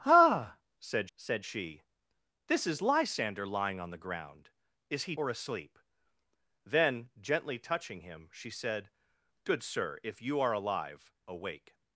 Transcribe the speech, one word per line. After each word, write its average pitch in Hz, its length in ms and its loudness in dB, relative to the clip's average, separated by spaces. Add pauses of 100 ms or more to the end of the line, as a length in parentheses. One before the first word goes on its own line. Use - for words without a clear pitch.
"Ah!" 294 540 8 (220)
said 101 360 -2
said 107 300 -4
she, 85 380 -8 (640)
"this 311 200 0
is 165 160 -2
Lysander 131 640 0
lying 98 340 -2
on 87 120 -6
the 85 120 -12
ground. 78 460 -10 (400)
Is 143 140 -4
he 175 120 -8
or 147 120 -2
asleep?" 113 520 -8 (840)
Then, 123 460 2 (100)
gently 143 380 -2
touching 117 440 -6
him, 82 300 -16
she - 200 -12
said, 107 400 -6 (520)
"Good 156 200 0
sir, 85 400 -4
if 107 180 -8
you 143 180 -2
are 127 120 4
alive, 92 600 -4 (140)
awake." 87 480 -10 (220)